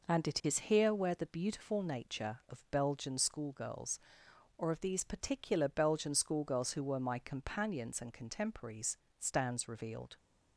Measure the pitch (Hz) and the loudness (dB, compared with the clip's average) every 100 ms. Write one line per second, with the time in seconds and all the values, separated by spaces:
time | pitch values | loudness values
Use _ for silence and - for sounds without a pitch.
0 | - 170 156 - 151 - - 214 214 214 | 2 2 2 0 0 0 4 6 6 4
1 | 180 175 165 165 190 - - 208 180 127 | 0 0 -4 -2 -2 -4 -2 -2 0 -4
2 | - - 107 117 _ 123 _ 143 143 143 | -6 -4 -4 -6 _ -16 _ 2 2 2
3 | 139 131 - - 147 135 117 117 - - | -2 0 0 0 -6 -4 -6 -6 -6 -8
4 | - - - - - - 165 160 190 185 | -10 -20 -20 -20 -20 -4 -2 0 0 -2
5 | - - - 277 - 180 143 - 151 156 | -4 -6 -2 -4 2 4 4 4 4 4
6 | 156 143 - 156 147 127 127 160 139 135 | 2 0 2 0 2 0 0 -2 0 0
7 | 127 123 - 135 - - 214 160 117 123 | 0 -2 -4 -8 -4 -2 -2 -2 -4 -6
8 | 123 - 113 - 214 - 117 110 110 - | -10 -10 -10 -4 -4 -4 -10 -4 -4 -4
9 | _ _ - 147 127 123 - 117 113 117 | _ _ 0 0 0 -2 -6 -6 -6 -8
10 | 123 - _ _ _ | -10 -16 _ _ _